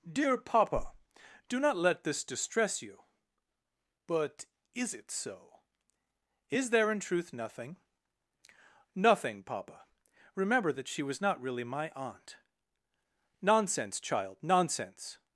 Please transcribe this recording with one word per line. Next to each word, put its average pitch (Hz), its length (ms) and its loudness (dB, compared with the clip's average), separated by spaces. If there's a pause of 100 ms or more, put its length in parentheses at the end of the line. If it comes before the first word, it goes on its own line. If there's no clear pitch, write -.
"Dear 262 280 2
papa, - 560 2 (540)
do 247 120 -2
not 277 180 2
let 170 260 2
this 147 200 -2
distress - 580 -2
you." 98 220 -18 (1040)
"But 156 380 -2 (280)
is 247 200 -4
it 107 180 -14
so? - 500 -10 (880)
Is 247 200 0
there 214 220 6
in 214 80 -2
truth 175 340 -2
nothing?" 117 440 -10 (1160)
"Nothing, 185 480 4
papa. - 420 -8 (500)
Remember 190 380 2
that 131 140 -6
she - 160 -6
was 139 180 -4
not 185 200 0
really 123 220 -4
my 143 320 -6
aunt." 127 420 -10 (1040)
"Nonsense, 180 580 2
child; 98 420 -2
nonsense! 165 760 0 (160)